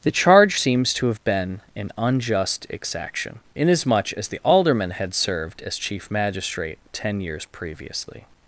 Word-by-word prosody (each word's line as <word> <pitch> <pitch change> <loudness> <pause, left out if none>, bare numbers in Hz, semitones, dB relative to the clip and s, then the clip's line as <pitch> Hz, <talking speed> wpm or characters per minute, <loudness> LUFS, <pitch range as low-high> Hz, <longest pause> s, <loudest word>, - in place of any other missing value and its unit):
The 150 - +2
charge 195 +4 +7
seems 125 -2 +3
to 125 - -1
have 115 -2 -3
been 95 0 -2 0.2
an 100 -1 -9
unjust 115 -4 0
exaction, - - -6
inasmuch 170 +2 +2
as - - -6
the - - -8
Alderman 140 - +4
had 95 0 -7
served 80 -4 -1
as - - -3
chief 95 -3 -6
magistrate 100 -3 -4
ten 105 -2 -4
years 80 -5 -7
previously. 80 -3 -9
105 Hz, 150 wpm, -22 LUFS, 95-130 Hz, 0.2 s, charge